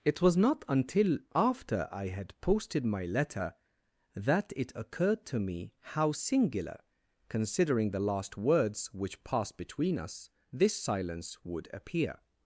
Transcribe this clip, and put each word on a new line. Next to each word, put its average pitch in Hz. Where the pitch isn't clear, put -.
It 151
was 175
not 226
until 143
after 180
I 98
had 95
posted 170
my 101
letter 95
that 135
it 127
occurred 190
to 120
me 92
how 156
singular, 143
considering 110
the 95
last 101
words 113
which 95
passed -
between 151
us, -
this 190
silence 90
would 87
appear. 107